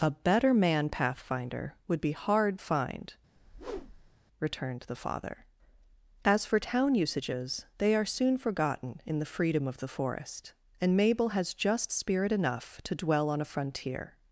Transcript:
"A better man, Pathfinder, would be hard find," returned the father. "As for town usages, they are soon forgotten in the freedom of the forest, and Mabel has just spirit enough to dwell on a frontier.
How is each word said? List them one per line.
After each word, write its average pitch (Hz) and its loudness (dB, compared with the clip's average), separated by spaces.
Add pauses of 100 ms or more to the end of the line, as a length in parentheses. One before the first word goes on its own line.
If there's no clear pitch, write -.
"A 156 4
better 220 4
man, 165 4
Pathfinder, 123 -4 (120)
would 170 0
be 147 0
hard 208 2
find," - -4 (1300)
returned 131 -6
the 123 -6
father. - -8 (760)
"As 208 4
for 220 2
town 262 0
usages, 131 -4 (140)
they 214 4
are 214 2
soon 262 2
forgotten 156 -2
in 151 0
the 151 -4
freedom 156 2
of 127 -6
the 131 -6
forest, - -6 (260)
and 180 4
Mabel 226 4
has 196 -2
just - 0
spirit 196 0
enough 143 -2
to 175 -4
dwell 151 2
on 147 0
a 147 -2
frontier. - -6 (140)